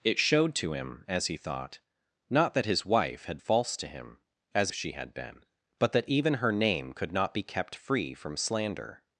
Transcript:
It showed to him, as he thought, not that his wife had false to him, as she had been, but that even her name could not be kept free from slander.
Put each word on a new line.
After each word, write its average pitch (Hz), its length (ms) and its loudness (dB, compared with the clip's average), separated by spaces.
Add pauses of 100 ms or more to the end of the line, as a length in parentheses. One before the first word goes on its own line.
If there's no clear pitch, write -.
It 110 160 2
showed 156 360 4
to 80 180 -2
him, 65 340 -6
as 92 200 0
he 80 100 -4
thought, 67 420 -6 (500)
not 143 240 4
that 120 120 0
his 101 200 0
wife 92 400 2
had 82 120 -4
false 113 420 0
to 87 100 -8
him, 62 320 -12 (360)
as 101 180 2
she - 200 -6
had 65 220 -10
been, 62 300 -10 (360)
but 120 120 4
that 120 160 2
even 143 280 2
her 117 160 2
name 92 420 2
could 85 180 -6
not 95 220 0
be 101 100 -2
kept - 320 -6
free 85 380 -2
from 76 240 -8
slander. 107 640 -4 (180)